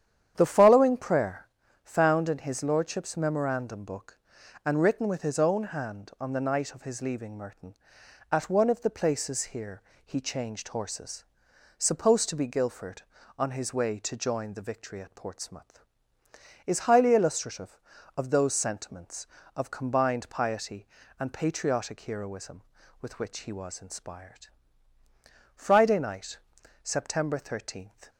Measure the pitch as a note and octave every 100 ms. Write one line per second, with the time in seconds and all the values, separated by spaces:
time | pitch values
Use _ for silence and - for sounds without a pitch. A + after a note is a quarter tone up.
0 | _ _ _ - E3+ - G#3 B3 C4 B3
1 | - D#3+ G2+ F2+ - _ _ _ - -
2 | D#3+ D#3+ E3 D3 C#3+ B2+ D3 D3+ E3 F#3+
3 | - - D#3 D3+ C#3 C3 B2 G#2+ G2+ F#2+
4 | - _ _ - - - D3+ D3 F3 A3
5 | A3 F3+ D#3 C#3 D#3 G3+ G#3 D#3+ A#2 G#2
6 | G2+ - C3 C3 C3+ C#3 C#3 B2+ C3+ A#2+
7 | C3 A#2+ A2 G#2 G2+ - F#2 - _ -
8 | - - - D#3+ - F#3+ A3+ A#3 A3 -
9 | E3 C#3+ - C3 - B2 G#2 F#2 _ _
10 | _ C3+ - C3+ A#2 G#2+ - A#2 G2+ -
11 | - - _ _ _ _ _ _ - E3
12 | A3+ A3+ - D3+ C3 C3 B2 - F#2 -
13 | _ _ - - C3+ C3 B2 B2+ A#2 G#2+
14 | - A#2+ B2+ A#2 G#2+ G#2 G2 A2 - G2
15 | F#2 - G2 - - F2 _ _ _ _
16 | _ _ _ - - - - F3+ - A#3
17 | B3 A3+ E3 - - - G2 _ _ -
18 | - - C3 C#3+ C#3 - A#2 G#2 - F2+
19 | F2 - - - - - C3 - C3 C3
20 | C3 B2 - - A#2+ A2 - G2+ - -
21 | - _ C3 - D#3+ - D3+ B2 - G#2+
22 | - G#2+ G2+ F#2+ - F2+ _ _ - _
23 | B2+ - G#2+ - - G2 F#2 - F#2 -
24 | - F2+ F#2 - - _ _ _ _ _
25 | _ _ - _ _ _ - G3+ A3 G3+
26 | B2 F#2+ - - _ _ - _ - C#3+
27 | - D#3+ D#3 C#3 - A2+ - G2 G2+ _
28 | -